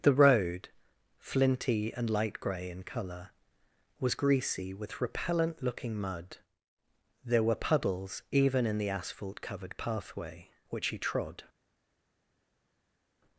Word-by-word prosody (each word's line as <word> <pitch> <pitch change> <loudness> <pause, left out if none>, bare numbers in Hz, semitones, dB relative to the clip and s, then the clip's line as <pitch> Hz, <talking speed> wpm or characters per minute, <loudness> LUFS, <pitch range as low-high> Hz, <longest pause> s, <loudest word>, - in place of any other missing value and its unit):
The 145 - +8
road, 115 -11 +6 0.5
flinty 125 -5 +2
and 120 -2 -2
light 110 -1 0
grey 90 -1 -3
in 90 +1 -9
colour, 90 -5 -7 0.7
was 125 -2 +2
greasy 130 -9 +1
with 105 +4 -8
repellent 165 +5 0
looking 120 -2 -3
mud 95 -3 -5 0.9
there 120 -2 +4
were 115 0 +3
puddles 95 - 0
even 135 -3 +4
in 105 -1 0
the 105 -1 -1
asphalt 100 +1 -5
covered 95 -2 -8
pathway 110 -4 -6 0.2
which - - -2
he - - -2
trod. - - -3
110 Hz, 115 wpm, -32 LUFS, 95-130 Hz, 0.9 s, The